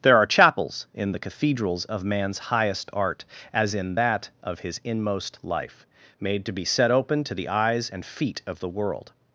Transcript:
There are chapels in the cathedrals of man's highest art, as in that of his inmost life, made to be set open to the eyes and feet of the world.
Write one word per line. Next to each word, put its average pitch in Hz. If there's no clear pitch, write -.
There 127
are 107
chapels 147
in 101
the 87
cathedrals 104
of 104
man's 98
highest 110
art, 95
as 107
in 92
that 113
of 87
his 87
inmost 107
life, 82
made 101
to 110
be 92
set 120
open 135
to 110
the 78
eyes 113
and 92
feet -
of 90
the 92
world. 95